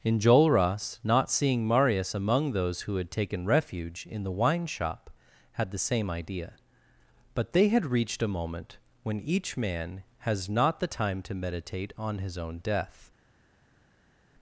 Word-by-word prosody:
Enjolras, 110 - +5
not 120 +4 +4
seeing 125 -6 +2
Marius 115 -6 +3
among 120 +8 +1
those 90 -2 -1
who 100 - -4
had 90 -1 -4
taken 100 -4 -3
refuge 90 - 0
in 105 -2 -6
the 95 - -4
wine 125 - +2
shop, 85 - -5 0.4
had 110 -4 -2
the 100 - -7
same 110 0 0
idea. 85 +1 -6 0.8
But - - -3
they 190 +4 +7
had 210 - +2
reached 115 -2 0
a - - +2
moment 85 -4 -6 0.3
when 105 -1 -3
each 180 - -2
man 90 -4 -4 0.2
has 100 -4 -2
not 135 +10 +3
the 180 - 0
time 100 - -3
to - - -8
meditate 90 +1 -6
on 110 -2 -4
his 95 -2 -7
own 85 0 -7
death. 100 -1 -4
105 Hz, 155 wpm, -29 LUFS, 90-120 Hz, 0.8 s, they